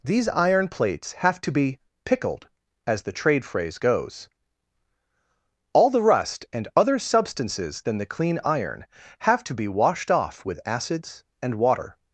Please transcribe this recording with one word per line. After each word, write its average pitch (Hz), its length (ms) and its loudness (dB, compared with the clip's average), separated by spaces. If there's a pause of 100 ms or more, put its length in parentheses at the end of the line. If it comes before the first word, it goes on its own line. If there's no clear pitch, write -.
These 214 240 0
iron 190 400 2
plates 98 440 -2
have - 300 0
to 180 100 -2
be 135 280 2 (260)
"pickled," - 440 -2 (380)
as 107 160 0
the 101 80 -6
trade 143 340 2
phrase 85 320 -6
goes. 110 540 -2 (1400)
All 220 160 6
the 254 120 2
rust 160 520 2
and 113 240 -6
other 240 220 4
substances 123 840 -2
than 110 140 -2
the 101 100 -4
clean 170 380 -2
iron 98 400 -2 (360)
have 240 240 2
to 135 100 -6
be 107 140 -4
washed 117 420 0
off 147 340 -2
with 90 200 -6
acids 120 580 -6 (180)
and 123 140 -4
water. 110 420 0 (160)